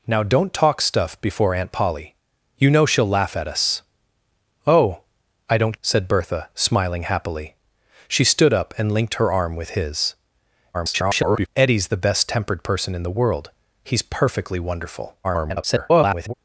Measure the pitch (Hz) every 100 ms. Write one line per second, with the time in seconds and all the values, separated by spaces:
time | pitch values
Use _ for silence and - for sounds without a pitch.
0 | - 110 104 127 190 - 156 - - -
1 | 85 - 107 - 101 90 90 - 98 76
2 | 76 _ _ _ _ _ 135 151 151 -
3 | 104 98 95 87 76 - - - _ _
4 | _ _ _ _ _ _ - 165 113 85
5 | _ _ _ _ - 113 110 110 - 113
6 | 92 101 - 85 - - - 107 92 87
7 | 85 92 - 78 76 _ _ _ _ _
8 | _ - 135 - 156 104 85 - 107 107
9 | 113 - 110 92 85 82 82 104 76 76
10 | - - _ _ _ _ _ 90 85 -
11 | 95 - - 104 98 - 131 110 92 98
12 | 101 101 - 120 101 90 - 95 - 90
13 | 87 101 123 78 - _ _ _ - 123
14 | - - 135 - - 90 87 87 - -
15 | 55 _ 95 87 78 90 - - - 170
16 | 98 90 82 -